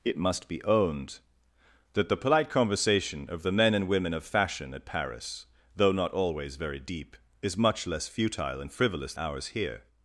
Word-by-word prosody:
It - - -1
must 90 0 0
be 85 - -7
owned, 80 -11 +2 0.7
that - - +1
the - - +3
polite 155 +3 +4
conversation 100 - +2
of 85 -2 -8
the 95 - +1
men 110 +2 +6
and 100 -2 +1
women 90 -4 +1
of 80 - -5
fashion 70 -3 0
at 70 - -12
Paris, - - -6 0.3
though 100 -2 +6
not 95 -1 0
always 75 -7 -2
very 70 -1 -6
deep, 75 +2 -10 0.3
is 100 -2 -3
much 110 -1 +3
less 80 -3 -3
futile 110 - -2
and 70 - -10
frivolous - - 0
ours - - -5
here. - - -4
90 Hz, 180 wpm, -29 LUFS, 75-105 Hz, 0.7 s, men